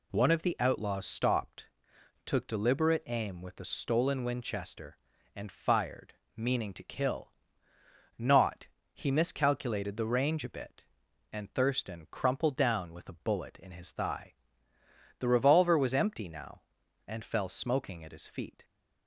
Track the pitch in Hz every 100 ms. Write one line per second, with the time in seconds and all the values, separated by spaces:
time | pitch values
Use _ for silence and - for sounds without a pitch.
0 | _ 95 131 165 175 - 127 127 104 98
1 | - - 120 90 - - - _ _ -
2 | - _ - 131 - 107 110 139 160 160
3 | - 120 104 90 90 - 90 - - 117
4 | 135 135 123 123 - 98 85 - 73 -
5 | _ _ _ 101 101 - - 113 85 71
6 | - _ _ - 117 127 107 - - -
7 | 139 76 - _ _ _ _ _ _ _
8 | _ - 120 139 95 - - _ _ -
9 | 143 139 175 - 143 143 123 104 101 107
10 | 113 123 143 160 - 73 - - _ _
11 | _ _ _ 107 101 - 135 131 - 85
12 | 78 - 131 131 156 131 127 110 87 85
13 | - 85 - 101 67 - 90 87 87 -
14 | 92 76 - _ _ _ _ _ _ -
15 | - _ 123 123 135 165 175 160 131 131
16 | 202 - 92 78 71 - _ _ _ _
17 | - 110 - 110 95 - 123 131 - 85
18 | 80 78 - - 113 _ - _ _ _